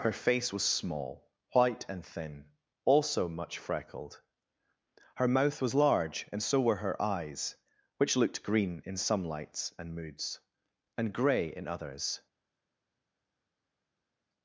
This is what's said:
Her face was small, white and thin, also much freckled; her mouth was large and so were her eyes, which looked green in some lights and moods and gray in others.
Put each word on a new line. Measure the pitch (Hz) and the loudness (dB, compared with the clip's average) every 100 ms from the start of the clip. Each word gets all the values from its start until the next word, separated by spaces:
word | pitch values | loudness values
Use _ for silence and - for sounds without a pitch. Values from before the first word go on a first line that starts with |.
Her | 113 107 | 0 0
face | - 123 - | 0 2 -2
was | 98 | -2
small, | - - 92 76 65 71 _ _ _ | -2 -2 -2 -4 -6 -10 _ _ _
white | 123 123 110 - | 4 4 2 -8
and | 92 | -8
thin, | - 90 78 73 73 _ _ _ | -8 -8 -8 -10 -18 _ _ _
also | - 143 147 - 87 | 4 4 4 0 0
much | 82 85 - | -2 -6 -8
freckled; | - 80 - - 73 - _ _ _ _ _ _ _ _ - | -4 -4 -4 -12 -12 -16 _ _ _ _ _ _ _ _ -20
her | - 127 | 0 2
mouth | 131 143 143 | 4 2 2
was | 127 | 0
large | 135 147 104 80 - - | 4 6 4 2 -4 -6
and | 107 | -6
so | - 139 | 0 4
were | 120 101 | 4 2
her | 101 - | 0 0
eyes, | 104 95 78 71 - - _ _ _ _ | 0 0 -4 -6 -8 -10 _ _ _ _
which | 143 | 2
looked | 131 113 - | 4 2 0
green | - 107 95 85 | 0 2 2 -4
in | - | -8
some | 95 - 104 | -6 0 0
lights | 87 76 76 - - - | 0 -4 -6 -8 -10 -8
and | 85 82 | -8 -8
moods | 80 73 - - _ _ _ _ _ - | -8 -8 -10 -10 _ _ _ _ _ -4
and | 113 | -4
gray | 107 135 120 82 | 0 2 2 -2
in | 90 80 | -6 -6
others. | 87 76 69 - - _ _ _ _ _ _ _ _ _ _ _ _ _ _ _ _ _ _ _ _ _ _ | -6 -6 -6 -8 -8 _ _ _ _ _ _ _ _ _ _ _ _ _ _ _ _ _ _ _ _ _ _